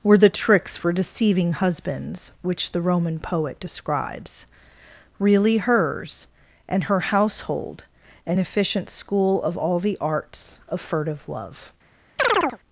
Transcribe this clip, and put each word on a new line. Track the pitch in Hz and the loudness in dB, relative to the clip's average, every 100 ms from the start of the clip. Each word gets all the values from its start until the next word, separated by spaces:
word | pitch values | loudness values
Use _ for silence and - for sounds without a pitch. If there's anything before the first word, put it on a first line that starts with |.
Were | 202 208 | 8 8
the | 208 | 8
tricks | - - 202 - - | 6 4 4 2 -2
for | 170 | -2
deceiving | 175 185 - 214 185 170 | 0 -2 0 2 2 0
husbands | 160 185 165 - 135 139 180 - - | 0 0 0 -6 -6 -8 -10 -12 -8
which | 180 180 - | -6 -4 -4
the | 175 | -2
Roman | 175 180 170 160 | 0 0 -2 -4
poet | - 170 151 - | -4 -4 -4 -8
describes, | 175 - - 143 - - - - - _ - - - - _ _ | -10 -8 -4 -4 -4 -10 -10 -12 -12 _ -20 -20 -20 -20 _ _
really | 202 202 214 226 | 4 6 4 2
hers, | 185 240 151 87 147 - - _ _ _ - | 2 2 2 -4 -8 -10 -12 _ _ _ -4
and | 196 | -2
her | - 190 | 2 0
household | - 202 214 - - 147 - - - _ - - | 2 2 2 -2 -4 -6 -6 -12 -18 _ -20 -12
an | - 180 | -2 0
efficient | 180 - 196 202 - | 0 0 0 -2 -2
school | - - 202 190 190 | -6 -2 0 2 2
of | 156 170 | 0 -2
all | 160 175 | 0 0
the | 202 190 | 0 -2
arts | 151 156 - - - - - | -2 -2 -4 -8 -8 -12 -8
of | 180 | -8
furtive | - 156 156 147 - | -2 -2 -2 -6 -8
love? | 127 98 - - _ _ _ _ - 523 403 294 - _ | -10 -10 -14 -18 _ _ _ _ -2 0 2 0 -4 _